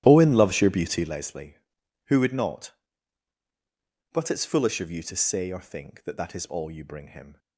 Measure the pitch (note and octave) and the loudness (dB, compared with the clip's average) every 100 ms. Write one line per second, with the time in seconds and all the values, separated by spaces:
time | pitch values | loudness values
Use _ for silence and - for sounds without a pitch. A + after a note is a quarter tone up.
0 | B2+ D3+ D#3+ A#2 G2+ - G2+ F#2+ E2+ - | 8 8 8 6 4 4 2 2 -2 -4
1 | D#2+ D2 D2 C#2+ C#2+ _ _ _ _ _ | -4 -6 -10 -14 -18 _ _ _ _ _
2 | _ C#3 B2+ C3 G2 A#1+ - _ _ _ | _ 2 2 -2 -6 -6 -18 _ _ _
3 | _ _ _ _ _ _ _ _ _ _ | _ _ _ _ _ _ _ _ _ _
4 | _ E3 - D#3+ - D#3+ A#2 - E2+ E2+ | _ -6 -4 -6 -2 0 0 -2 -8 -8
5 | - F#2 - G2 F#2 F#2 - D#2 C#2+ - | -8 -4 -4 -4 -6 -10 -12 -16 -16 -14
6 | - - E2+ F2+ - E2+ D#2+ D#2+ C#2+ D2 | -12 -8 -8 -10 -8 -8 -8 -12 -14 -16
7 | D2 D2 C#2+ D2+ _ | -16 -20 -20 -20 _